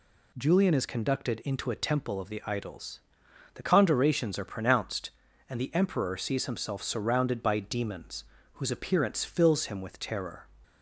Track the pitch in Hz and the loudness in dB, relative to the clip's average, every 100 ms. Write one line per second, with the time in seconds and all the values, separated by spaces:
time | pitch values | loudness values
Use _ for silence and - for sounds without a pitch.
0 | _ _ _ 127 135 185 196 143 - 120 | _ _ _ -2 4 6 6 4 2 -2
1 | 110 135 - 110 - 135 135 107 - 151 | 0 0 0 -2 -2 -2 -2 -4 -2 -2
2 | - 98 95 104 - 101 90 76 - - | 0 -6 -6 -8 -4 -4 -6 -12 -14 -16
3 | _ _ _ - - - - 185 190 127 | _ _ _ -20 -20 -10 4 6 6 4
4 | 143 147 113 95 92 - 113 123 92 - | 2 2 -4 -6 -6 -2 2 2 2 -10
5 | - _ _ _ _ 120 131 170 190 131 | -12 _ _ _ _ -6 -2 0 0 0
6 | 92 92 - 131 - 113 - 101 - 113 | -2 -4 -2 -4 -2 -6 -6 -8 -6 -4
7 | 107 123 127 117 110 107 98 123 113 92 | 0 2 2 0 0 0 -2 -4 -4 -6
8 | - - - - _ - 123 120 - 180 | -12 -14 -16 -20 _ -8 -4 -4 0 2
9 | 117 - - - 165 151 - 101 92 - | 2 -2 -6 4 4 4 -2 -6 -8 -10
10 | - 107 90 85 - - - _ | -6 -6 -6 -10 -20 -20 -20 _